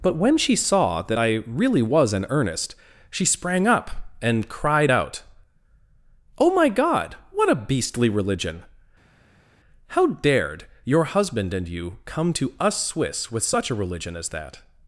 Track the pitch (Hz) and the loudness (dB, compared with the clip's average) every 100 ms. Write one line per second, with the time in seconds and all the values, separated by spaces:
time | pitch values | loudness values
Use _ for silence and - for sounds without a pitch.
0 | 180 160 220 311 - 220 - 196 120 82 | 0 2 2 4 2 2 2 2 2 0
1 | - 113 117 110 - 120 262 185 113 156 | -2 0 2 0 -2 0 2 2 4 4
2 | 123 101 95 151 104 80 - - - - | 4 0 0 0 0 -4 -10 -12 -20 -20
3 | - - 185 - 175 180 208 233 - - | -14 -2 -2 -2 -2 0 2 2 -2 -8
4 | - - 117 113 110 - 147 151 151 123 | -10 -4 0 0 -2 -4 0 2 4 2
5 | 71 - - - _ _ _ _ _ _ | 0 -8 -18 -20 _ _ _ _ _ _
6 | _ - _ - 320 370 302 202 320 262 | _ -20 _ 2 2 4 2 2 2 0
7 | 80 - - 392 427 147 98 135 - - | -4 -12 -10 0 2 2 0 -2 -2 0
8 | 120 104 98 92 87 82 - - _ _ | 2 2 -2 -2 -4 -10 -18 -20 _ _
9 | _ _ _ _ _ _ _ _ _ 349 | _ _ _ _ _ _ _ _ _ 2
10 | 359 160 143 131 73 80 - - - 156 | 2 2 2 2 0 -8 -18 -12 0 2
11 | 156 196 196 113 95 95 87 85 87 98 | 2 0 0 -2 -4 -4 -6 -6 -8 -10
12 | - - 170 165 - - 196 202 - 165 | -10 -2 -2 0 -4 0 -2 -2 -6 -4
13 | 92 - - 113 - 240 - 110 92 87 | -4 -4 -6 -4 -2 -2 -2 -4 -4 -6
14 | 87 85 82 80 71 - _ _ | -8 -10 -8 -10 -12 -18 _ _